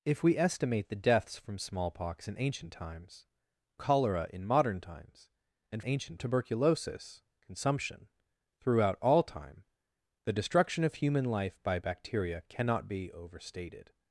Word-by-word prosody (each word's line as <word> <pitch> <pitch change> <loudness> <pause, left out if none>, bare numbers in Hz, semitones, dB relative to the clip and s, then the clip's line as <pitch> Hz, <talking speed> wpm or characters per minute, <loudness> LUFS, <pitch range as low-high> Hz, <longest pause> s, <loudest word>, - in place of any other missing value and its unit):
If 150 +1 0
we 170 0 +7
estimate 145 - +1
the 110 - -5
deaths 110 +3 +3
from 100 -2 -11
smallpox 85 -2 -5
in 105 - -7
ancient 130 -10 -3
times, 80 +2 -13 0.5
cholera 125 - +2
in 90 +1 -10
modern 120 -5 +4
times, 85 -1 -18 0.4
and 110 0 -8
ancient 130 -10 -3
tuberculosis 125 - 0 0.2
(consumption) 135 +9 -3 0.5
throughout 110 -6 +3
all 145 +8 +7
time, 75 - -15 0.6
the 110 - 0
destruction 165 - +3
of 155 - 0
human 145 -2 +2
life 100 -6 -2
by 95 -2 0
bacteria 90 0 -4
cannot 120 -2 -1
be 95 -3 -6
overstated. 85 0 -13
105 Hz, 130 wpm, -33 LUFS, 90-135 Hz, 0.6 s, we